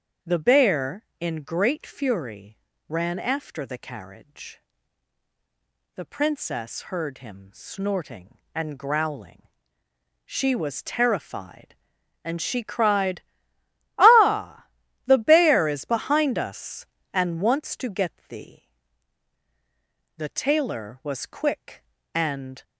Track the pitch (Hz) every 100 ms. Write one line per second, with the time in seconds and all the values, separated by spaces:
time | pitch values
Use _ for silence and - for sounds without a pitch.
0 | _ _ - 170 160 277 240 151 131 196
1 | _ _ 170 160 139 165 214 302 - -
2 | 269 208 127 101 101 - _ _ _ 160
3 | 170 175 - 285 - - 127 127 - 120
4 | 92 101 143 - - - _ _ _ _
5 | _ _ _ _ _ _ _ _ _ -
6 | 170 - 302 294 - 131 113 - - 180
7 | 156 131 123 98 95 - - - 196 196
8 | - 107 90 _ _ 160 156 139 139 151
9 | 160 139 98 - _ _ _ _ _ _
10 | _ _ _ - 269 247 151 - - -
11 | 240 202 - 110 92 - - _ _ _
12 | _ _ 165 165 - 247 226 - 220 202
13 | 190 180 _ _ _ _ _ _ _ -
14 | 415 480 370 135 87 76 _ _ _ _
15 | - 262 220 320 339 233 156 147 - 170
16 | - 302 294 190 110 - - - - _
17 | _ 190 180 165 202 277 - - 247 185
18 | 180 _ _ 110 - - _ _ _ _
19 | _ _ _ _ _ _ _ _ _ _
20 | _ - 151 - 269 302 247 123 107 127
21 | 147 135 - - 302 - - - _ _
22 | _ 165 160 139 131 131 _